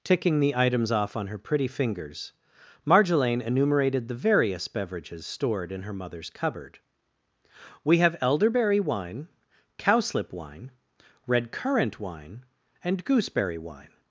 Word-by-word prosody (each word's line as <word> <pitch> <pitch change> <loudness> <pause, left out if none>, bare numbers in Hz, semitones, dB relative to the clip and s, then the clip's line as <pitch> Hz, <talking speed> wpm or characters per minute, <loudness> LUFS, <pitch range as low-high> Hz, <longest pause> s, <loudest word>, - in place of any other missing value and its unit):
Ticking 180 -4 +3
the 145 -1 +2
items 125 -2 +2
off 105 -2 0
on 105 -3 -4
her 105 +2 -8
pretty 135 +7 -1
fingers, 105 - -5 0.5
Marjolaine 155 - +5
enumerated 135 +1 +1
the 125 - -5
various 115 - +2
beverages 90 -5 -8
stored 95 -5 -3
in 95 0 -7
her 105 +1 -8
mother's 90 -4 -9
cupboard. - - -6 1.0
"We 165 +3 +5
have 170 -1 +4
elderberry 205 - +3
wine; 115 - -4 0.5
cowslip - - +1
wine; 85 - -12 0.6
red 120 -2 +1
currant 260 -4 -1
wine; 95 - -11 0.4
and 180 +1 -2
gooseberry 105 - 0
wine." 80 -3 -14
125 Hz, 130 wpm, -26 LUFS, 95-155 Hz, 1.0 s, Marjolaine